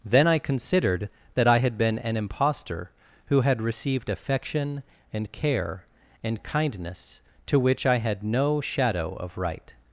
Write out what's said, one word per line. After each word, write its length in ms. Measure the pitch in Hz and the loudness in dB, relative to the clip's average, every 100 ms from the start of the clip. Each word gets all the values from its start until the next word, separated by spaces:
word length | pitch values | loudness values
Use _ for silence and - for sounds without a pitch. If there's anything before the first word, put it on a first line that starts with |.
Then 220 | 104 123 | 4 4
I 140 | 165 160 | 6 2
considered 680 | - 135 - 185 107 90 101 _ _ | 0 -4 0 2 2 0 -4 _ _
that 120 | - 120 | 2 4
I 120 | 120 | 6
had 180 | 127 110 | 2 2
been 220 | 113 110 | 0 0
an 180 | 117 | -2
impostor 760 | 113 104 - 143 - - 87 90 _ _ _ - | -4 -4 0 0 0 -8 -8 -8 _ _ _ 0
who 140 | 139 | 2
had 200 | 131 120 | 4 0
received 480 | 113 - 143 131 - | -2 -2 -2 -2 -2
affection 760 | 95 - 135 - 151 143 143 - _ _ | -6 -2 -4 -2 -4 -4 -6 -12 _ _
and 180 | 110 107 | -6 -6
care 540 | - 151 117 85 92 _ _ _ _ | -2 0 0 -2 -8 _ _ _ _
and 200 | 110 113 | -4 -4
kindness 800 | - 147 156 104 87 90 - - _ _ - | -4 -2 -2 -4 -8 -10 -14 -16 _ _ 0
to 120 | 143 | 2
which 260 | 127 127 | 4 2
I 120 | 135 123 | 2 2
had 260 | 110 101 | 0 -2
no 380 | 104 120 143 151 | 0 2 2 0
shadow 540 | - - 123 92 82 | -2 0 0 0 -4
of 220 | 92 87 - | -6 -8 -4
right. 380 | 90 82 - - _ | -4 -4 -12 -20 _